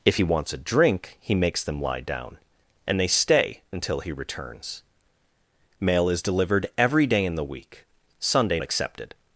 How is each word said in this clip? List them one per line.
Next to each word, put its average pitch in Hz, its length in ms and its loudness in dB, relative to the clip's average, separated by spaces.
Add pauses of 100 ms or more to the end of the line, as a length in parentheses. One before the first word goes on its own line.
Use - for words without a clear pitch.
If 98 120 6
he 101 80 2
wants 82 300 0
a 71 40 -8
drink 107 640 0
he 110 140 0
makes 90 280 2
them 73 180 -6
lie 65 200 -4
down 67 360 -8 (500)
and 95 120 0
they 92 80 2
stay - 540 2 (100)
until 85 300 -4
he 87 100 -8
returns. 67 720 -10 (960)
Mail 90 300 2
is 87 140 0
delivered 95 540 0
every 143 280 4
day 107 200 2
in 85 100 -2
the 78 80 -2
week, 69 420 -12 (340)
Sunday 101 420 2
excepted. - 520 -6 (220)